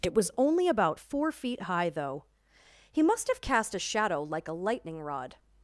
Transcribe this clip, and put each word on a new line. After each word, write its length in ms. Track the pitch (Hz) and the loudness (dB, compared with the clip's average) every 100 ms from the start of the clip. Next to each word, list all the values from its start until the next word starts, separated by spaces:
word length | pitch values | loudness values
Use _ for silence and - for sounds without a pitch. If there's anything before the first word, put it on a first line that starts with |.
It 100 | 180 | 4
was 160 | 180 185 - | 2 2 2
only 300 | 277 339 359 | 4 4 4
about 320 | 226 170 - | 4 2 0
four 320 | - 285 311 | -6 -2 -2
feet 300 | - 247 240 | -2 -6 -6
high, 280 | 190 175 175 | -2 0 0
though. 340 | 160 139 143 _ _ _ _ - - _ | -2 -6 -6 _ _ _ _ -20 -20 _
He 100 | - | 2
must 260 | 320 480 - | 4 4 0
have 140 | 494 | -2
cast 320 | - 247 214 | 0 0 0
a 40 | 190 | -6
shadow 440 | - 214 214 156 | -2 -2 0 -2
like 260 | 151 156 160 | -2 -6 -6
a 60 | |
lightning 480 | 165 196 240 170 160 | -4 -4 -4 -6 -10
rod. 340 | 151 139 127 - _ _ | -8 -8 -8 -14 _ _